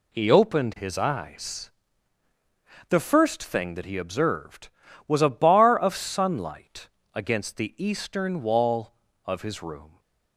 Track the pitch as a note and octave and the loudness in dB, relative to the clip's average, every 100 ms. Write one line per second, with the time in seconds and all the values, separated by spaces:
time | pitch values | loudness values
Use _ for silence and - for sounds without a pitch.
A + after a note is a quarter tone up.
0 | _ - G#2+ D#3+ A3 D#3 A#2+ - F#2+ F2+ | _ -2 6 6 6 0 -2 -6 -8 -2
1 | A#2+ C3+ D2 - - - - _ _ _ | -2 -4 -8 -14 -14 -14 -16 _ _ _
2 | _ _ _ _ _ _ _ - _ F3 | _ _ _ _ _ _ _ -20 _ 0
3 | - D4+ D#4+ - - G2+ F2 F2 F2+ F#2+ | 4 4 4 0 -6 -6 -4 -8 -8 -8
4 | E2+ G2+ D#3+ E2+ D2 - - _ - - | -6 -2 -2 -2 -8 -20 -20 _ -20 -20
5 | - D3 D3+ A#2+ D#3+ G3 A3+ A#3 F#3+ - | -4 2 2 4 4 6 6 4 0 -4
6 | - - F#3+ D3 E2 - _ - - _ | -8 -2 -2 -2 -6 -12 _ -20 -20 _
7 | _ A2 G2+ A2 - - A2+ - G3 G3+ | _ -10 -2 -4 -4 -8 -8 -6 -6 -6
8 | - G3 F#3+ F3 A2 A2+ A#2+ A#2 A2 _ | -8 -6 -4 -4 0 2 2 -2 -6 _
9 | _ _ - F#2 G#2+ G2 E2 D2 D2+ F2 | _ _ -8 -6 -6 -8 -10 -12 -18 _
10 | _ _ _ | _ _ _